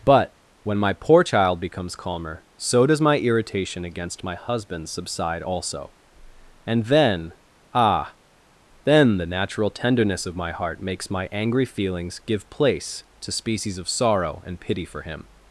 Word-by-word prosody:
But, - - +6 0.3
when 105 -1 -2
my 100 -1 +2
poor 165 - +7
child 95 - +3
becomes 90 0 -7
calmer, 85 -3 -8
so 125 +1 +4
does 155 +1 +4
my 150 -1 +6
irritation 100 -6 -1
against 85 0 -9
my 90 -1 -6
husband 100 -8 -6
subside 85 -1 -4
also; 90 -1 -5 0.7
and 115 +1 0
then 115 - +3 0.4
ah, - - +3 0.7
then 140 -7 +7
the 85 -2 -4
natural 95 +3 -1
tenderness 110 -6 +1
of 90 -2 -8
my 85 -1 -5
heart - - -6
makes 95 0 -6
my 95 -1 -3
angry 115 +5 +1
feelings 90 -6 -5
give 105 -3 -4
place - - 0 0.2
to - - -9
species 105 -4 -3
of 90 - -10
sorrow - - +1
and 90 -1 -11
pity - - -4
for - - -11
him. - - -12
95 Hz, 155 wpm, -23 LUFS, 90-115 Hz, 0.7 s, poor